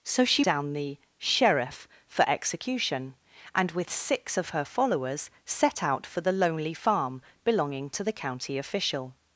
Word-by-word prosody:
So 255 0 +4
she 285 +3 +6
down 145 - +2
the 145 -1 -5 0.2
Sheriff - - +3 0.2
for - - +3
execution, 140 - -1 0.4
and 185 -3 +2
with 175 0 -4
six 275 - 0
of 185 -3 -1
her 150 -3 -2
followers 145 - -1 0.2
set 295 0 +2
out - - 0
for 175 - -5
the 185 +1 +2
lonely 165 -4 +1
farm 145 - 0 0.2
belonging 145 -11 0
to 200 - -3
the 220 +1 -1
county 135 - -5
official. 140 -4 -2
160 Hz, 155 wpm, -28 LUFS, 140-200 Hz, 0.4 s, she